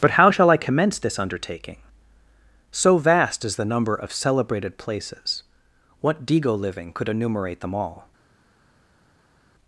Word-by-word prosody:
But 145 Hz, -, +6 dB
how 190 Hz, +4 st, +9 dB
shall 185 Hz, -3 st, +5 dB
I 165 Hz, -, +8 dB
commence 175 Hz, +10 st, +1 dB
this -, -, -4 dB
undertaking? 90 Hz, -3 st, -7 dB, 0.9 s
So 185 Hz, -1 st, +5 dB
vast 165 Hz, -2 st, +3 dB
is 105 Hz, -4 st, -4 dB
the 110 Hz, -, -3 dB
number 115 Hz, -1 st, -1 dB
of -, -, -10 dB
celebrated 115 Hz, -8 st, -2 dB
places -, -, -6 dB, 0.6 s
(what 150 Hz, -3 st, -2 dB
digo 140 Hz, -6 st, +1 dB
living 90 Hz, -4 st, -7 dB
could 120 Hz, +5 st, -5 dB
enumerate 105 Hz, -5 st, -4 dB
them 95 Hz, +1 st, -7 dB
all?) 105 Hz, -1 st, -7 dB
115 Hz, 135 wpm, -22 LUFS, 100-155 Hz, 0.9 s, how